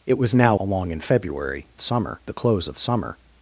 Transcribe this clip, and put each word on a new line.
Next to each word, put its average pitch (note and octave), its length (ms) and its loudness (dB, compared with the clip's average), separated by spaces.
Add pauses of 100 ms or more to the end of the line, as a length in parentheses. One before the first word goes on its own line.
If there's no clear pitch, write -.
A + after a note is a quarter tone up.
It B2+ 120 2
was B2 160 2
now A#2+ 260 6
along F#2+ 320 -2
in D#2+ 80 -6
February, C#2+ 680 -2 (120)
summer G#2+ 460 -2
the - 80 -10
close G#2 340 0
of C#2+ 100 -10
summer. G2+ 400 -2 (240)